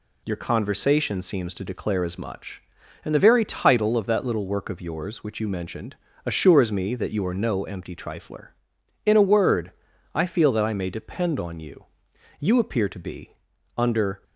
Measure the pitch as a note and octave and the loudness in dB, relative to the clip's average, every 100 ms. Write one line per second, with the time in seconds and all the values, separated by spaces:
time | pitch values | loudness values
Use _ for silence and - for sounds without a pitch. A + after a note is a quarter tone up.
0 | _ _ - G#2+ - A#2 G2+ G2 C#3 D3 | _ _ -6 -6 0 0 0 0 2 2
1 | - G2 - G2 F2 - F#2+ F#2 - F#2+ | 0 -4 -4 -4 -6 -6 -10 -6 -2 0
2 | F2 E2+ C#2 - - - _ _ - - | -2 -4 -10 -12 -14 -18 _ _ -20 -12
3 | D#3 D3+ G3 A#3+ A3 - E3 B2 G#2+ A#2+ | -2 4 6 4 0 2 2 4 2 0
4 | G#2+ A2 B2+ A2 F#2+ G2+ - F2+ E2+ D#2+ | 0 -2 0 -4 -2 -4 -4 -8 -6 -6
5 | F2 A2 G#2 - G#2+ F#2 E2 D2+ A2 - | -6 -8 -12 -6 -4 -4 -6 -10 -12 -16
6 | _ _ - - G3 D#3+ A2+ G2+ F#2+ A#2+ | _ _ -6 4 6 6 6 0 -2 -2
7 | F#2 G#2 F#2 F#2 A2+ F#2+ D2+ G2 F2+ F2+ | -2 -2 -2 -2 -2 -2 -4 -8 -10 -10
8 | - D#2+ - - - _ _ _ _ _ | -10 -10 -12 -16 -16 _ _ _ _ _
9 | - G#3+ G3 G#3 F3 F#2+ E2+ _ _ _ | 2 4 6 4 4 2 -2 _ _ _
10 | _ - F3+ - D3+ A2 G#2+ G#2 F#2 G#2+ | _ -4 -2 2 4 4 0 0 -2 -6
11 | - - F3+ C3+ F2 E2 D#2 - - _ | -10 -4 -2 -2 -4 -8 -12 -14 -20 _
12 | _ _ _ _ D3+ B3 A#3+ B2 G2+ F#2+ | _ _ _ _ 0 2 2 0 -2 -2
13 | E2 C#2 - _ _ _ _ - A#2+ A2+ | -10 -10 -14 _ _ _ _ -2 0 2
14 | G2 F#2+ _ | -2 -4 _